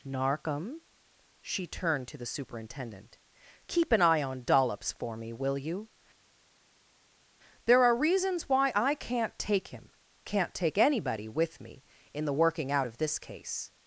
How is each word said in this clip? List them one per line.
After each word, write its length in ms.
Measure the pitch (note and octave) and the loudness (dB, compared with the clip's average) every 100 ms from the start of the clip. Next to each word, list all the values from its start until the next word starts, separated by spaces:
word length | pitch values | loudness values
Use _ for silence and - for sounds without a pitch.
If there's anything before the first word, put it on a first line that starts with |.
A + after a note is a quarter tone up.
Narkom" 760 | C3+ C3+ C3+ D3 - D3 G3 D#4+ _ _ _ _ _ _ | -6 -2 0 0 -2 -4 -6 -10 _ _ _ _ _ _
she 260 | - - F3 | -8 -6 -6
turned 400 | - F3 C#3+ B2+ | -4 -2 -2 -4
to 100 | B2 | -8
the 80 | |
superintendent 920 | A#2+ - C3+ A#2 A2 C#3+ A#2+ G2 F#2+ - _ _ - - - | -6 -6 -6 -8 -10 -8 -8 -10 -18 -20 _ _ -20 -20 -4
"keep 240 | F4 E4 | 0 2
an 100 | G#3 | 6
eye 220 | - D#3+ | 6 4
on 220 | C3+ C3 | 0 -4
Dollops 480 | B2 C#3+ B2+ G#2 - | 4 4 4 -2 -8
for 240 | - A#2+ A2+ | -6 -6 -6
me, 160 | A2+ | -8
will 260 | A#2 C3+ C#3 | -4 -2 -2
you? 300 | C#3+ F#3 A3 _ _ _ _ _ _ _ _ _ _ _ _ _ _ _ - - | -4 -6 -8 _ _ _ _ _ _ _ _ _ _ _ _ _ _ _ -20 -8
There 180 | - B3+ | 4 6
are 140 | B3 A#3 | 6 4
reasons 520 | D#4 F#4 F#4+ F4+ - | 2 2 0 -2 0
why 240 | C4 C4+ | 0 2
I 180 | G#3 B3 | 0 0
can't 460 | D4 - A#3+ F#3+ - | -2 -2 -2 -2 -6
take 300 | - G3+ - | 0 0 -2
him 200 | A2+ - _ _ _ | -16 -18 _ _ _
can't 280 | - G#3 F3 | -4 -2 -2
take 240 | - E3+ - | 0 0 4
anybody 500 | C4 C4+ C3+ A2 A2 | 2 2 -2 -4 -4
with 320 | B2 E3 - | -2 -2 -2
me 240 | G#2 D#2 _ - - | -16 -16 _ -20 -12
in 120 | D3 | -6
the 80 | D3+ | -2
working 380 | C#3 E3 D#3+ C3+ | 2 2 2 -2
out 160 | C#3+ | 0
of 120 | B2+ A2 | 0 -2
this 220 | D3+ - | -4 -4
case. 520 | - F#2+ - - - _ | -8 -12 -10 -10 -12 _